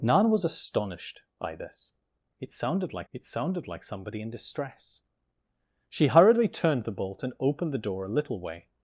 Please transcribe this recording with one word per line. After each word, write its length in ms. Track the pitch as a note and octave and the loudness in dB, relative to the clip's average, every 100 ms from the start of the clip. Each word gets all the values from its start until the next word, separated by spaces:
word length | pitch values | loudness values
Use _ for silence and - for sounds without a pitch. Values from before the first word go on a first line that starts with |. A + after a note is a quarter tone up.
Nan 280 | A2+ D3+ A3 | 6 6 6
was 120 | G#3+ | 4
astonished 760 | E3 - - A2 G#2 F2 - - _ _ | 2 -2 -2 -2 -2 -8 -12 -16 _ _
by 160 | E2+ | -8
this. 360 | D#2+ E2+ - - _ _ _ _ _ | -8 -12 -12 -20 _ _ _ _ _
It 120 | C3 | -10
sounded 400 | - A#2+ F3+ F3+ | -4 -2 -2 -4
like 180 | F2+ E2+ | -6 -8
it 120 | B2+ | -12
sounded 420 | - A#2 D3 F3+ - | -8 -4 -2 -4 -6
like 180 | E2+ | -10
somebody 380 | - G2 F#2+ A2 | -8 -10 -8 -8
in 80 | A2 | -8
distress. 760 | A2 - - C#3 - - - _ _ _ _ _ _ _ _ _ | -6 -6 -6 -8 -10 -20 -20 _ _ _ _ _ _ _ _ _
She 200 | - D3 | 2 6
hurriedly 400 | C#3 G3+ A#3 A3+ | 10 8 6 2
turned 340 | - E3 C3+ | 2 0 0
the 80 | A2 | -2
bolt 320 | G2 F#2+ G2 | -4 -6 -4
and 100 | B2+ - | -8 -2
opened 340 | C3+ C#3 E3+ | -2 0 -4
the 60 | C3+ | -2
door 280 | G#2+ F#2+ F#2+ | -4 -4 -2
a 60 | |
little 280 | A#2+ D3 G#2 | -4 -4 -6
way. 260 | F2 E2+ _ _ | -6 -10 _ _